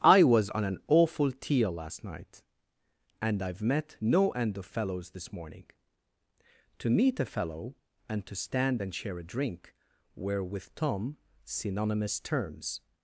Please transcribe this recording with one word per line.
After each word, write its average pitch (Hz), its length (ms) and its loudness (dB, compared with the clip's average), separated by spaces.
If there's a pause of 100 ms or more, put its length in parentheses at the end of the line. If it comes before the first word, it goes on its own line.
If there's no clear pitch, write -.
I 185 200 10
was 113 260 6
on 107 140 2
an 98 240 0
awful 151 440 4
tear 123 380 0
last 80 340 -8
night, 87 380 -12 (800)
and 107 220 0
I've 92 180 -6
met 135 400 -2
no 170 300 2
end 113 260 -2
of 95 80 -8
fellows 92 460 -6
this - 200 -12
morning." 87 340 -12 (1120)
To 120 100 -2
meet 233 300 4
a 135 60 0
fellow, 87 500 -6 (340)
and 104 160 -2
to - 80 -14
stand 131 480 -2
and 98 160 -4
share 95 220 -6
a 85 60 -8
drink, 113 500 -6 (420)
were 98 260 -2
with 92 320 -8
Tom 127 440 -4 (260)
synonymous 107 760 -2
terms. 87 580 -6 (240)